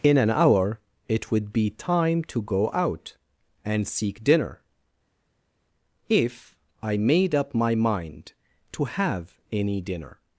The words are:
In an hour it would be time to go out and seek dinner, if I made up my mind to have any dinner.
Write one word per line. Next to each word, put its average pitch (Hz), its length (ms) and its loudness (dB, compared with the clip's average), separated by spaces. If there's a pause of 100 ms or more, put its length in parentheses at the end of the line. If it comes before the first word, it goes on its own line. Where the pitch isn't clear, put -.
In 147 140 6
an 113 140 4
hour 110 480 2 (300)
it 110 200 -2
would 107 220 -2
be 107 180 0
time 165 540 0
to - 160 -4
go 104 320 0
out 135 460 -4 (480)
and 104 200 -2
seek 104 380 -6
dinner, 139 380 2 (1500)
if 143 460 0 (260)
I 107 160 -2
made 156 380 2
up 143 180 -2
my 117 220 0
mind 98 580 -4 (400)
to 147 120 -4
have 120 520 -4 (160)
any 101 300 -2
dinner. 87 380 -10 (180)